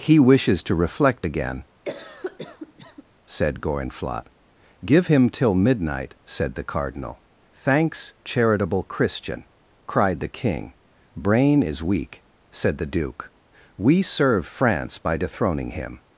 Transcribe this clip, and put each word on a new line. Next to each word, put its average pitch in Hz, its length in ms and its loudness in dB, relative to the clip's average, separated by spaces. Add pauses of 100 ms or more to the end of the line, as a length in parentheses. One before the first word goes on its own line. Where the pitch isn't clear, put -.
"He 156 160 4
wishes 127 460 6
to - 100 -2
reflect 87 540 0
again," 67 400 -6 (1600)
said - 340 -2
Gorenflot. 65 680 -6 (580)
"Give 160 220 4
him 131 220 6
till 113 240 0
midnight," 90 720 0
said 67 320 -6
the - 80 -8
cardinal. 67 580 -6 (320)
"Thanks, 151 600 -2 (100)
charitable 101 600 0
Christian!" - 600 -4 (420)
cried 92 360 2
the 76 80 -6
king: 69 440 -4 (440)
"brain 127 440 4
is 78 220 -4
weak," 82 400 -4 (260)
said 82 280 -2
the 80 80 -4
duke; 71 440 -6 (460)
"we 147 260 4
serve 127 440 0
France 92 520 -2
by 80 200 -2
dethroning 80 540 -2
him." 62 280 -10 (180)